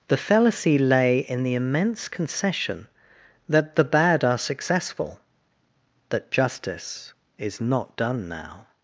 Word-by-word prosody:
The 135 - +3
fallacy 210 -4 +4
lay 130 -2 +4
in 130 -2 -4
the 125 -1 -1
immense 155 - -1
concession 175 +2 -3 0.6
that 155 -1 +2
the 160 - +6
bad 155 +4 +3
are 125 -1 +3
successful; - - -3 0.9
that - - -4
justice - - -3 0.2
is 105 0 -7
not 125 0 -2
done 115 -3 -3
now. 80 -2 -13
130 Hz, 120 wpm, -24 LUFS, 125-160 Hz, 0.9 s, the